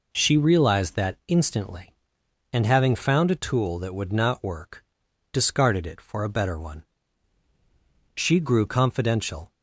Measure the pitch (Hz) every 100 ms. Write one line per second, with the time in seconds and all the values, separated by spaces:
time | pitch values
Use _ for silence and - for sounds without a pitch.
0 | _ - - 151 151 170 127 101 92 -
1 | 95 - - 175 156 117 95 95 - _
2 | _ _ _ _ _ 120 107 131 131 123
3 | - 139 175 175 - 127 98 87 92 95
4 | 95 107 113 127 98 82 80 - _ _
5 | _ _ _ 131 - - 131 95 82 -
6 | - 107 104 107 95 82 80 76 _ _
7 | _ _ _ _ _ _ _ _ _ _
8 | _ - - 175 147 117 104 123 127 -
9 | 113 113 - 78 87 _